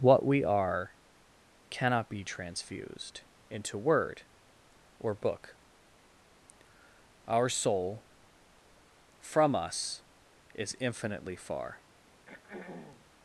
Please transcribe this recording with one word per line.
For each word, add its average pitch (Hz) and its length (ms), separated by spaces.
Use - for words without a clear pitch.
What 131 240
we 139 180
are 90 460
Cannot 123 380
be 101 140
transfused - 960
into 110 260
word 120 460
or 110 140
book. 98 360
Our 117 200
soul 104 580
from 151 340
us - 460
is - 260
infinitely 104 540
far. - 460